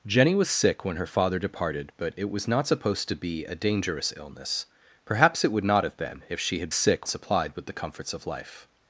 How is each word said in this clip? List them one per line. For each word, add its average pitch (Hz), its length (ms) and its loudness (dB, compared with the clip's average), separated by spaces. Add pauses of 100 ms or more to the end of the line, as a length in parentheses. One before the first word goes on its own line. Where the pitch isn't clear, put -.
Jenny 127 280 6
was 202 160 4
sick - 340 2
when 92 120 -2
her 82 100 -2
father 92 320 2
departed, 78 600 -4
but 82 200 -4
it 98 140 -4
was 101 160 -4
not 127 180 2
supposed 104 420 0
to 104 80 -2
be 82 300 -4
a - 80 -8
dangerous 90 640 0
illness; 67 480 -8 (400)
perhaps 143 380 4
it 139 80 4
would 104 120 0
not 101 200 4
have 78 120 -4
been - 320 -8
if 85 120 -6
she - 180 -2
had 80 160 -4
sick - 340 2
supplied - 480 -2
with 73 100 -10
the - 80 -10
comforts - 400 -10
of 82 140 -10
life. - 420 -10 (220)